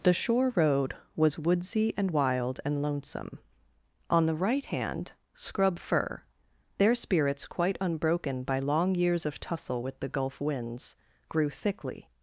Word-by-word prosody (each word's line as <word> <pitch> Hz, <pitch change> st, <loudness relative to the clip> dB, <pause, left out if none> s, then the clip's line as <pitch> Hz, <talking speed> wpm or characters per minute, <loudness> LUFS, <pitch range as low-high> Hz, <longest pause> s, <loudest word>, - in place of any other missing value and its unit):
The 180 Hz, -, +7 dB
shore 245 Hz, +7 st, +2 dB
road 140 Hz, -6 st, +3 dB, 0.2 s
was 155 Hz, -2 st, +4 dB
"woodsy 180 Hz, +7 st, +1 dB
and 195 Hz, -2 st, 0 dB
wild 130 Hz, -5 st, +1 dB
and 145 Hz, 0 st, 0 dB
lonesome." 145 Hz, -1 st, -3 dB, 0.7 s
On 165 Hz, -1 st, +5 dB
the 160 Hz, -, +1 dB
right 230 Hz, -, +1 dB
hand, -, -, -4 dB, 0.2 s
scrub 195 Hz, -, +1 dB
fir, -, -, -1 dB, 0.5 s
their 215 Hz, +4 st, +6 dB
spirits 145 Hz, -11 st, +1 dB
quite 180 Hz, +2 st, 0 dB
unbroken 160 Hz, -6 st, 0 dB
by 135 Hz, 0 st, 0 dB
long 160 Hz, +7 st, +2 dB
years 175 Hz, -2 st, +2 dB
of 150 Hz, -, -4 dB
tussle 125 Hz, -8 st, -4 dB
with 130 Hz, +1 st, -6 dB
the 135 Hz, -, -3 dB
gulf 135 Hz, 0 st, -3 dB
winds, 125 Hz, -5 st, -3 dB, 0.3 s
grew 155 Hz, -2 st, +1 dB
thickly. 200 Hz, +8 st, -5 dB
160 Hz, 145 wpm, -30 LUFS, 140-185 Hz, 0.7 s, The